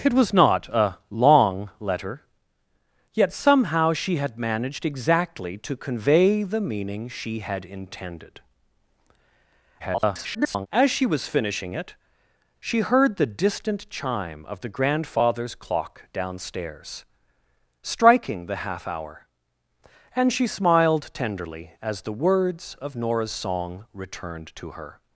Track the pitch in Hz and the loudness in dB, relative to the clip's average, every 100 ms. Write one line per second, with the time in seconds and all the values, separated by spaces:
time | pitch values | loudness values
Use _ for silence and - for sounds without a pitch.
0 | 277 240 233 196 135 92 - 113 104 - | 4 4 4 6 6 4 0 2 2 0
1 | _ 113 131 151 104 95 104 _ 101 90 | _ 4 6 8 6 0 -8 _ -4 -4
2 | 95 135 _ _ _ _ _ _ _ _ | -4 -12 _ _ _ _ _ _ _ _
3 | _ - 185 - 285 277 185 165 160 160 | _ 0 0 4 4 4 4 2 2 0
4 | - 160 143 113 117 110 127 147 160 139 | -2 -2 -2 -4 -4 -2 -4 -6 -6 -2
5 | 120 165 175 - 90 98 - 139 - 120 | 2 2 0 -8 -8 -8 -8 -8 -6 -2
6 | 110 160 190 214 196 220 190 107 101 101 | 4 6 6 2 -2 -4 -4 -4 -4 -6
7 | 120 - 113 113 104 98 90 95 95 - | -8 -8 -8 -6 -6 -6 -6 -12 -12 -10
8 | 92 82 80 - _ _ _ _ _ _ | -10 -12 -16 -20 _ _ _ _ _ _
9 | _ _ _ _ _ _ _ _ - 90 | _ _ _ _ _ _ _ _ -4 0
10 | 107 95 - 220 294 - - 226 269 - | 0 -2 -10 -4 -2 -2 -2 2 2 2
11 | 247 151 - 143 107 - 92 107 180 - | 0 0 0 -2 -2 -4 -6 -8 -10 -18
12 | _ _ _ _ _ _ - 233 - 254 | _ _ _ _ _ _ -4 -2 2 4
13 | 269 202 135 101 196 - - 208 - - | 4 2 -2 2 0 0 -4 -6 -8 -6
14 | 131 117 87 78 78 98 117 101 135 151 | -2 -2 -4 -8 -12 -10 -8 -2 0 0
15 | 156 - 120 120 120 - - 85 78 - | -2 2 2 0 -8 -10 -4 -4 -4 -16
16 | - 98 92 92 - 98 85 76 - - | -10 -6 -6 -6 -8 -8 -8 -10 -16 -18
17 | _ _ _ _ _ _ _ _ - - | _ _ _ _ _ _ _ _ -12 6
18 | 226 247 - 95 87 98 104 90 - 85 | 6 6 0 -8 -6 -6 -6 -6 -6 -8
19 | 78 80 _ _ _ _ _ _ _ _ | -8 -14 _ _ _ _ _ _ _ _
20 | _ - 254 247 247 - 190 165 165 160 | _ 0 2 2 -2 2 4 6 6 2
21 | - - 117 95 85 80 82 _ 110 101 | -2 -6 -4 -4 -8 -10 -14 _ -6 -6
22 | - 107 170 190 185 170 - - 143 123 | -6 -2 2 2 0 -4 -14 -12 -10 -4
23 | 117 117 110 - 104 92 87 92 113 95 | -2 0 -2 -6 -4 -4 -4 -8 -14 -14
24 | 92 - 87 82 80 - 82 - 73 - | -12 -10 -10 -10 -12 -14 -14 -12 -16 -18
25 | _ | _